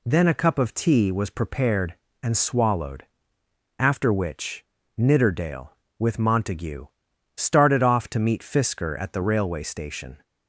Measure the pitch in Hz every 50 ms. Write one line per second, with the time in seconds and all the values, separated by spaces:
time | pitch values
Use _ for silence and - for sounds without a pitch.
0 | _ 120 131 165 180 170 160 - - 170 - - 127 110 _ - - 175 151 120
1 | 104 95 92 95 101 - _ - 113 - - - 135 120 107 98 92 85 - _
2 | _ _ _ _ - 117 117 - - - - 120 117 110 101 85 76 69 67 -
3 | - _ _ _ _ _ _ _ _ _ _ _ _ _ _ - 127 139 143 -
4 | - 123 104 95 92 80 69 - - - - - _ _ _ _ _ _ _ -
5 | 117 131 147 143 123 104 87 90 85 78 69 65 67 - _ _ _ _ _ _
6 | 110 117 - - 110 110 113 117 104 - 92 76 82 78 73 67 71 - _ _
7 | _ _ _ _ _ _ _ - - - - 156 143 143 139 127 123 123 123 120
8 | - - - 113 107 113 113 - - - - 147 123 - - - 87 80 73 -
9 | 92 - - 98 90 104 110 107 101 87 85 76 76 - - - 76 76 - -
10 | 71 65 69 _ _ _ _ _ _